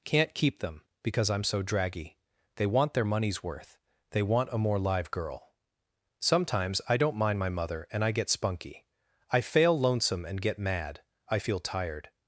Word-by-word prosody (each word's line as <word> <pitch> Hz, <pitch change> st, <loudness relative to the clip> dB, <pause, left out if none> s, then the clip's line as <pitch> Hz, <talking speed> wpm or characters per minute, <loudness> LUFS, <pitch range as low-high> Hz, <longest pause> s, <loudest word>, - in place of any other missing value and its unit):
Can't 155 Hz, +1 st, +3 dB
keep 145 Hz, -3 st, +1 dB
them 80 Hz, -1 st, -7 dB, 0.2 s
because 110 Hz, -2 st, +1 dB
I'm 100 Hz, -1 st, 0 dB
so 105 Hz, -1 st, +1 dB
draggy. 95 Hz, -5 st, -3 dB, 0.4 s
They 105 Hz, -, 0 dB
want 130 Hz, +8 st, +3 dB
their 120 Hz, -3 st, +2 dB
money's 105 Hz, -2 st, -1 dB
worth -, -, -10 dB, 0.3 s
they 105 Hz, -, +1 dB
want 115 Hz, +5 st, +2 dB
a 115 Hz, -, -2 dB
more 105 Hz, -2 st, +2 dB
live 95 Hz, -4 st, -1 dB
girl. -, -, -7 dB, 0.7 s
Sometimes 105 Hz, -, +2 dB
I 120 Hz, -, +4 dB
don't 150 Hz, +3 st, +2 dB
mind 105 Hz, -1 st, +1 dB
my 95 Hz, -1 st, -1 dB
mother 85 Hz, -2 st, -5 dB
and 105 Hz, 0 st, -1 dB
I 110 Hz, -, +3 dB
get -, -, -2 dB
spunky. 90 Hz, -3 st, -2 dB, 0.5 s
I 125 Hz, -, +5 dB
fail 165 Hz, +5 st, +5 dB
lonesome 120 Hz, -, +2 dB
and 95 Hz, +3 st, -6 dB
get 105 Hz, +1 st, -1 dB
mad. 90 Hz, -7 st, -3 dB, 0.3 s
I -, -, +2 dB
feel -, -, -1 dB
tired. 85 Hz, -5 st, -5 dB
105 Hz, 180 wpm, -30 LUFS, 95-120 Hz, 0.7 s, I